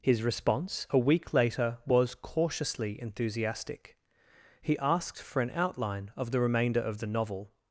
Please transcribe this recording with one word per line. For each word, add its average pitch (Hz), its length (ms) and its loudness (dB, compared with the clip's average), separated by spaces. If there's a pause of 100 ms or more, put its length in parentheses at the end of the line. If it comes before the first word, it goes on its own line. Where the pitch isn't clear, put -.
His 117 220 4
response, 120 680 0
a 135 80 4
week 143 340 2
later, 120 540 2
was 127 280 4
cautiously 135 840 -4
enthusiastic. 110 960 -6 (640)
He 151 180 0
asked 156 420 -2
for - 200 -2
an 120 100 -2
outline 107 640 -2
of 117 160 -4
the 127 100 2
remainder 120 400 2
of 104 180 -4
the 110 80 -6
novel. 107 440 -4 (200)